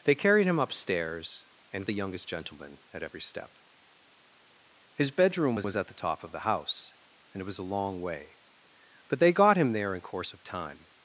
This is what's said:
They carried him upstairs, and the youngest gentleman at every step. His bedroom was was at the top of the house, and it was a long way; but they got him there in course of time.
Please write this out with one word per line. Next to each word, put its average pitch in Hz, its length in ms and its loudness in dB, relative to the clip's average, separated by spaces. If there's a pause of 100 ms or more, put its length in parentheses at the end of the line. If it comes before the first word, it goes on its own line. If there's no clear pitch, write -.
They 143 120 6
carried 202 320 4
him 175 120 4
upstairs, 85 840 -4 (260)
and 98 160 -6
the 110 80 -4
youngest 95 340 -4
gentleman 71 520 -10 (120)
at 80 100 -10
every 78 200 -10
step. - 360 -12 (1400)
His 139 160 0
bedroom 180 460 2
was 104 140 -2
was 101 140 -2
at 95 100 -2
the - 80 -20
top 82 280 -4
of 85 100 -14
the 82 80 -8
house, - 520 -4 (400)
and 98 80 -8
it 92 40 -8
was 98 140 -8
a 98 40 -8
long 98 380 -4
way; 80 380 -8 (680)
but 135 100 -2
they 175 140 8
got 202 240 6
him 135 160 4
there 101 220 -2
in 87 60 -6
course - 320 -8
of - 100 -20
time. 76 460 -10 (160)